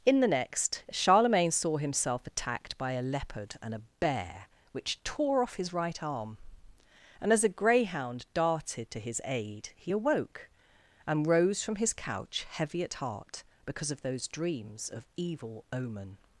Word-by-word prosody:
In 270 +1 +7
the 255 - +6
next, - - +1
Charlemagne 190 -3 +7
saw 160 -1 +3
himself 135 -4 0
attacked 120 -1 -4
by 130 -1 -3
a 125 -1 -2
leopard 130 -6 -5
and 110 0 -7
a 110 - -10 0.2
bear, - - -2 0.2
which - - -3
tore 275 -4 +2
off 245 - -6
his 180 -2 -4
right 170 -1 -2
arm, 110 -8 -5 0.8
and 205 - +2
as 225 0 +8
a 220 - +6
greyhound 185 - +2
darted 160 -8 0
to - - -8
his 115 +1 -4
aid 110 -5 -5
he 180 - -5
awoke, 220 +10 0 0.6
and 155 0 +1
rose 175 +4 +5
from 220 -1 -3
his 225 +1 +3
couch - - -5
heavy 165 +2 -3
at - - -6
heart - - -8 0.2
because 155 -2 -4
of 145 -2 -7
those 130 -2 -3
dreams 120 -10 -5
of 115 - -12
evil 145 -11 -7
omen. 105 -6 -7
155 Hz, 160 wpm, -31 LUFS, 120-185 Hz, 0.8 s, as